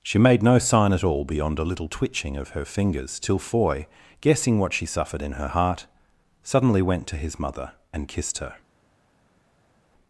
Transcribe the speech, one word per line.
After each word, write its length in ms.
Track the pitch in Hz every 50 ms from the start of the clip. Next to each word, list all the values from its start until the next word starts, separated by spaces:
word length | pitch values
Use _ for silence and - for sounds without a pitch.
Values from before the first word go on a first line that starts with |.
| _
She 140 | - -
made 240 | 101 117 127 123 120
no 160 | 107 120 127
sign 360 | 120 - - - 113 104 98 95
at 100 | 87 -
all 220 | 90 73 69 71
beyond 340 | 67 80 73 73 78 78 73
a 60 | 80
little 220 | 87 92 85 85
twitching 500 | 80 - - 135 127 - - - 78 69 71
of 120 | 69 -
her 140 | - 76 69
fingers, 560 | - - 104 101 101 80 69 65 - - -
till 180 | - - 98 92
Foy, 480 | - - - - 107 82 69 67 73 _ _ - - - _ _
guessing 360 | - 147 156 - - 127 113 104
what 140 | 95 87
she 140 | - - 82
suffered 360 | - - 85 76 - - 73
in 100 | 73 73
her 160 | 65 67 69 67
heart, 380 | - 87 87 90 87 - - _ _ _ _ _ _ _ _ _ _ _
suddenly 380 | _ - - 135 127 127 107 95
went 260 | 95 90 92 87 - -
to 80 | -
his 220 | 71 78 78 - -
mother 340 | 76 67 55 62 65 67 - _ _ _
and 160 | - 80 73 -
kissed 300 | - 90 - - - -
her. 180 | 73 64 - - _ _ _ _ _ _ _ _ _ _ _ _ _ _ _ _ _ _ _ _ _ _ _ _ _ _ _ _ _